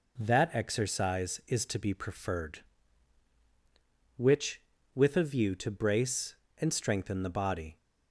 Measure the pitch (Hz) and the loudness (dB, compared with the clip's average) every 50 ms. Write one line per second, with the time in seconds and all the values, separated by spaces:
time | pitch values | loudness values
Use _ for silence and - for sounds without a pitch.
0 | _ _ _ - 110 107 117 131 165 160 - 120 110 - - - 107 95 - - | _ _ _ -6 0 4 4 4 4 4 0 -4 -4 -2 -2 -2 -2 -2 0 0
1 | 101 92 92 92 92 90 - - _ - 127 110 - - - 107 - 101 95 _ | 0 0 0 -2 -2 -4 -6 -10 _ -4 -2 -2 -2 -2 -4 -2 -2 -2 -2 _
2 | - 101 - - - - 92 87 80 76 - - - _ _ _ _ _ _ _ | -6 -10 -10 -8 -6 -4 -4 -2 -4 -6 -12 -16 -20 _ _ _ _ _ _ _
3 | _ _ _ _ _ _ _ _ _ _ _ _ _ _ _ _ _ _ _ _ | _ _ _ _ _ _ _ _ _ _ _ _ _ _ _ _ _ _ _ _
4 | _ _ _ - 120 131 143 143 - - - - _ _ _ _ _ _ _ 131 | _ _ _ 2 4 4 4 4 2 -8 -8 -10 _ _ _ _ _ _ _ 4
5 | 139 143 - 185 170 147 139 127 107 98 92 - - 117 101 - 110 104 104 110 | 4 4 4 2 0 2 2 2 2 2 0 -2 -4 -6 -4 0 2 2 4 2
6 | 127 131 - - - - - _ _ _ _ - 160 160 156 - - - 104 98 | 2 0 -2 -4 -6 -8 -12 _ _ _ _ -4 -2 -2 -2 0 0 0 0 0
7 | 90 - 101 95 95 92 87 101 98 98 92 82 80 80 80 _ _ _ _ _ | -2 -2 -4 -2 -2 -2 -2 -2 -2 0 -2 -2 -6 -12 -14 _ _ _ _ _
8 | _ _ | _ _